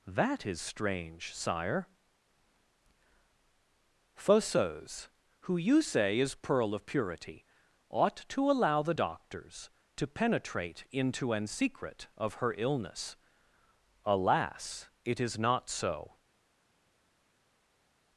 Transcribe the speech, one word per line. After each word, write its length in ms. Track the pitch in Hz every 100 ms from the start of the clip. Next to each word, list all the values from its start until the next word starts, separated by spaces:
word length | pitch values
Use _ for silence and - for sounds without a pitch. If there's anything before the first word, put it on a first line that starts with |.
| -
"That 380 | 95 220 285
is 160 | 107 85
strange, 720 | - - 104 95 82 85 -
sire. 540 | - - 85 87 165 180 _ _ _ _ _ _ _ _ _ _ _ _ _ _ _ _ _ _ _ _ _ _
Fosseuse, 920 | - - 214 - 131 92 78 - - - _ _ _
who 160 | - 175
you 240 | 170 302
say 380 | 302 - 101 110
is 160 | 135
pearl 380 | - - 135 107
of 120 | 104
purity, 600 | - 147 98 82 - 78 _ _ _ _ _
ought 360 | 113 180 - -
to 200 | - 277
allow 320 | 269 180 151
the 120 | 151
doctors 800 | 156 92 80 _ 90 82 - - _ _ -
to 100 | 143
penetrate 800 | - 233 175 - 104 87 80 -
into 420 | 135 131 123 127
an 140 | 107 104
secret 600 | - 269 - 80 - - -
of 180 | 107
her 180 | - 123
illness." 640 | 101 123 143 92 - - - _ _ _ _ _ _ _ _
"Alas! 840 | 104 98 92 156 92 - - - - _
it 140 | - 120
is 200 | 120 104
not 300 | 117 123 -
so." 500 | - 95 76 - _ _ _ _ _ _ _ _ _ _ _ _ _ _ _ _ _ _ _ _